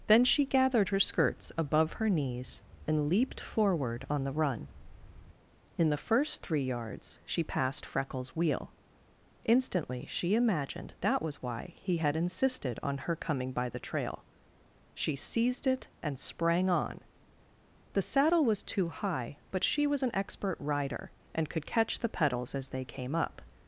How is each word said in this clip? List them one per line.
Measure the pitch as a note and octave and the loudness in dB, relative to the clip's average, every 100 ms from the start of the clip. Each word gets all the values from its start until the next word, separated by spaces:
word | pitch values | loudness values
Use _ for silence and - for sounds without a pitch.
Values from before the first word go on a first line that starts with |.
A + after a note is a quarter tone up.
| - | 6
Then | A3 | 6
she | B3+ - | 6 2
gathered | C4+ C4 C4 A#3+ G3 | 2 4 4 4 2
her | G3 | 2
skirts | - - C3+ - - - | 2 4 2 2 -6 -4
above | D3 D#3 D#3+ | 2 2 2
her | - A3 | 0 2
knees | E3+ C3+ B2 B2+ - - - - | 2 0 -4 -6 -12 -16 -8 0
and | D#3 D3 | 0 2
leaped | F#3 B3+ - | 2 2 -4
forward | - - G#3 E3+ B2 A#2+ - | -4 2 2 2 0 -2 -2
on | D3 | 0
the | C3+ | 0
run. | D3+ D3+ A2+ - - - - - - - - - - _ - | 0 0 0 -8 -14 -16 -16 -18 -18 -20 -20 -20 -20 _ 0
In | D#3+ | 2
the | D3 | 2
first | - A#3 D4 - | 2 2 2 -4
three | - D#3 | -2 0
yards | C3 A#2+ A2+ - - - | 0 -2 -4 -8 -10 -16
she | - - | -6 -4
passed | D#3+ D#3+ C3 - - | -2 0 0 -2 -4
Freckles' | C#3 C3+ C3 B2+ | -4 -2 -4 -4
wheel. | D#3 E3+ B2+ - - _ _ _ _ _ - | 0 2 2 -2 -14 _ _ _ _ _ -6
Instantly | - B3 B3+ F#3 - B2+ - | 2 4 4 -2 -2 -6 -6
she | - F3 | -4 0
imagined | A3 A#3+ E3 C#3 - - - | 2 2 2 -2 -6 -10 -4
that | G3+ C4+ | -2 0
was | D#3+ - | -2 -4
why | B2 A#2 - - | -4 -4 -8 -8
he | - F3 | -2 2
had | D#3+ D#3 | 2 2
insisted | F3 - C4 - C3 A#2 | -2 2 0 0 -4 -2
on | - C#3 | -4 -4
her | - E3 | -4 -4
coming | - C#3 B2+ | -2 -2 -2
by | B2+ B2 | -2 -4
the | A#2+ | -6
trail. | - D3+ B2 - - _ - _ - _ - | -4 -4 -4 -6 -12 _ -20 _ -20 _ -20
She | - - | -4 -4
seized | C#3 - A3+ A#3+ B3 C4 | -2 -2 0 0 2 0
it | C4 - _ | 0 -4 _
and | D3 C3+ | -6 -4
sprang | - - E3+ E3+ F#3 | -6 0 2 4 4
on. | E3 A2+ - - - - - - _ _ - - | 2 0 -6 -14 -20 -20 -20 -20 _ _ -20 -2
The | G3+ | -2
saddle | - C#4 D4+ E4+ | 2 2 4 4
was | C4 G#3 | 4 2
too | - - E3+ | -2 0 0
high, | - G3+ D3 A#2+ C#3+ - | -2 -2 -2 -4 -8 -6
but | F#3+ | -2
she | - - D4 | 0 0 2
was | C#4+ | 2
an | B3+ | 0
expert | - G3+ - G3 - | 0 -4 -2 -2 -2
rider | C#3+ C#3+ C#3 C3+ - - - | 0 0 0 -4 -8 -14 -6
and | - D#3+ | -2 0
could | E3 - | -2 0
catch | - A3+ - | 0 0 0
the | A3 | -4
pedals | - D3 B2 B2 | 2 2 2 -2
as | C#3 C3 | -4 -4
they | C3 | -6
came | C3 - B2+ | -6 -6 -2
up. | E3 - - - - | 0 -2 -4 -20 -20